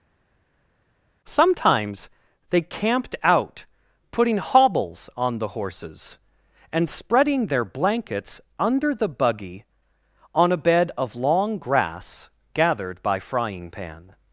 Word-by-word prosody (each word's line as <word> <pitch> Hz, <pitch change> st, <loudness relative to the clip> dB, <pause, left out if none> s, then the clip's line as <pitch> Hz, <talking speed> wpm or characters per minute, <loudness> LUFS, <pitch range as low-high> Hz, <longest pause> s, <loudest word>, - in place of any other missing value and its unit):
Sometimes 110 Hz, -, +2 dB, 0.4 s
they 175 Hz, -1 st, +3 dB
camped 230 Hz, +9 st, -2 dB
out, -, -, +2 dB, 0.5 s
putting 235 Hz, -2 st, +2 dB
hobbles 195 Hz, -, +3 dB
on 125 Hz, -2 st, -2 dB
the 110 Hz, -2 st, -4 dB
horses, 100 Hz, -2 st, -10 dB, 0.5 s
and 165 Hz, +1 st, 0 dB
spreading 265 Hz, -1 st, +2 dB
their 130 Hz, -7 st, 0 dB
blankets 200 Hz, -, -3 dB, 0.2 s
under 270 Hz, +9 st, +1 dB
the 220 Hz, -6 st, -2 dB
buggy 105 Hz, -, -2 dB, 0.7 s
on 175 Hz, +2 st, +5 dB
a 180 Hz, -, +2 dB
bed 170 Hz, +2 st, +3 dB
of 130 Hz, -4 st, -4 dB
long 175 Hz, -, +1 dB
grass 95 Hz, -, -2 dB, 0.2 s
gathered 145 Hz, -, 0 dB
by 95 Hz, 0 st, 0 dB
Frying 100 Hz, -7 st, -5 dB
Pan. 85 Hz, 0 st, -14 dB
145 Hz, 110 wpm, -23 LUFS, -, 0.7 s, on